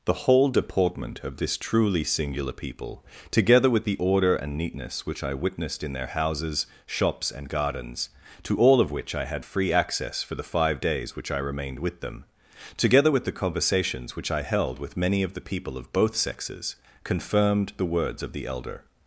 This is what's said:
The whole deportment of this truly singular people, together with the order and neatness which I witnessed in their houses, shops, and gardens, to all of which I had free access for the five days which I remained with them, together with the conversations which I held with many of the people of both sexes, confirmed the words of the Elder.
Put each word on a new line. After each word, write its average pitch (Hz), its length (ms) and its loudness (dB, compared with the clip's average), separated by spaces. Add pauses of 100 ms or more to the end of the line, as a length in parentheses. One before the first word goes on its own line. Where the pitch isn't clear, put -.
The - 180 2
whole 131 260 6
deportment 90 720 0
of 69 140 -6
this 76 200 -2
truly 101 460 2
singular 69 500 -2
people, 64 520 -10 (240)
together 117 400 6
with 113 160 2
the 101 120 0
order 92 380 4
and 73 220 -4
neatness 69 480 -6
which 78 180 -6
I 69 120 -2
witnessed 80 480 -4
in 71 100 -6
their 65 140 -6
houses, 80 580 -2 (220)
shops, - 420 0
and 71 180 -10
gardens, 65 640 -4 (340)
to 104 140 0
all 123 240 8
of 82 80 2
which 69 240 -6
I 71 120 -2
had 71 200 -6
free 95 300 -2
access - 500 0
for - 120 -8
the - 80 -6
five 80 360 0
days 71 380 -4
which 69 160 -8
I 69 60 -2
remained 69 420 -6
with 85 180 -2
them, 57 260 -8 (520)
together 135 340 6
with 135 160 2
the - 60 -2
conversations 87 840 -2
which 80 140 -8
I 76 140 -2
held 76 340 0
with 69 200 -6
many 95 260 2
of 90 100 -4
the 92 80 -8
people 71 360 -6
of 64 140 -10
both 107 240 2
sexes, - 600 -6 (260)
confirmed 104 760 2
the 95 80 0
words 82 360 0
of 73 120 -6
the 67 120 -6
Elder. 62 380 -8 (240)